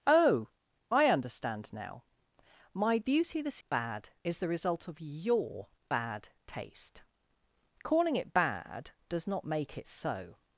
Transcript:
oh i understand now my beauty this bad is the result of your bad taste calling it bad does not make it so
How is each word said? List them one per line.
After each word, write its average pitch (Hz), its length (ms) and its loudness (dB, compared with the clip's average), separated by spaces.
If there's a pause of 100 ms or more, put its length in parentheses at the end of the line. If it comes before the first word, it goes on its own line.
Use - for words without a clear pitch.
oh 285 400 8 (420)
i 269 160 4
understand 123 640 0
now 104 320 -10 (720)
my 220 240 2
beauty 302 460 0
this 285 260 -4
bad 117 400 -4 (140)
is 170 160 -2
the 175 100 -2
result 170 380 -2
of 160 140 -12
your 160 680 -2 (200)
bad 117 400 -4 (180)
taste - 540 -10 (840)
calling 320 320 4
it - 180 -4
bad 117 560 0 (180)
does 170 180 -2
not 196 200 -4
make 151 320 -4
it - 100 -12
so 95 480 -6 (220)